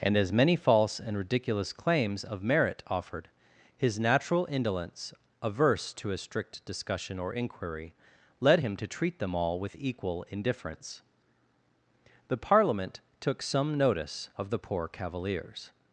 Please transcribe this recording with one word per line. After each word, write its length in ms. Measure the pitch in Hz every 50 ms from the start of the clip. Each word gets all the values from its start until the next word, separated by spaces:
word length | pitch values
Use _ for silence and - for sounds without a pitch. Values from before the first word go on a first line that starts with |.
And 160 | - 101 104
as 160 | 104 101 90 98
many 220 | 117 135 165 175
false 440 | 165 - 143 113 107 110 110 - -
and 160 | 104 117 104
ridiculous 560 | 101 95 95 123 123 - - 110 101 95 -
claims 520 | - - - 165 170 156 117 101 101 98 -
of 180 | - 107 95
merit 400 | 95 110 139 160 135 92 - - -
offered, 420 | - 98 92 - - - 82 - - _ _ _ _ _ _ _ _ _
his 220 | _ 139 123 101 107
natural 480 | 113 113 127 143 - - 175 175 180 -
indolence, 640 | 143 135 120 110 95 90 85 - _ - - - - _ _ _ _ _ -
averse 500 | 110 101 117 151 147 110 - - - -
to 180 | - - 104
a 60 | 95
strict 480 | 90 - - - 113 101 _ - - _
discussion 540 | - 95 - - - 98 90 - - 98 92
or 140 | 90 92 117
inquiry, 600 | 120 120 113 - - 98 85 80 78 80 82 _ _ _ - _ _ _ _ _ _
led 220 | 123 135 170 180
him 180 | 139 113 101
to 100 | - 113
treat 320 | 101 - - 165 175 175 _
them 160 | - 92 90
all 240 | 87 87 85 87 90
with 160 | 98 101 -
equal 480 | - 139 131 120 - - 92 85 87 - -
indifference. 760 | - 101 98 123 123 - - 82 78 _ - - - - _ _ _ _ _ _ _ _ _ _ _ _ _ _ _ _ _ _ _ _ _ - _ _ _ -
The 80 | 131
parliament 640 | 120 - - 196 214 214 160 113 101 92 92 - - _ _ _ _
took 220 | - 147 131 -
some 340 | - - - 139 139 151 151
notice 520 | 143 139 131 101 82 76 76 - - - - _
of 140 | - 101 98
the 80 | 117 -
poor 280 | - - 104 90 82
cavaliers. 840 | 82 - - 95 87 85 90 87 101 98 82 - - - - - - _ _ _ _